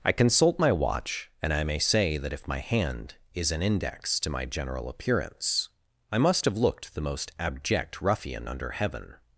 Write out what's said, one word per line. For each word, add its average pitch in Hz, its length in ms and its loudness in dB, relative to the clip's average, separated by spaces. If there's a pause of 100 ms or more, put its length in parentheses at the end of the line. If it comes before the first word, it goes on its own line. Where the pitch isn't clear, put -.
I - 80 4
consult 123 460 6
my 151 140 6
watch, 65 580 -2 (120)
and 78 120 0
I 76 100 2
may 76 160 0
say 85 380 2
that 69 160 -4
if - 140 -10
my 67 120 -4
hand 67 560 -2 (180)
is 82 180 0
an 80 100 -2
index - 600 0
to - 80 -2
my 67 160 -2
general 64 440 -4
appearance, - 800 -2 (420)
I 107 60 0
must 165 280 4
have 101 120 2
looked - 380 0
the 82 60 -4
most 71 380 -4
abject 82 640 -2
ruffian 64 480 -2
under 62 240 -6
heaven. - 440 -4 (240)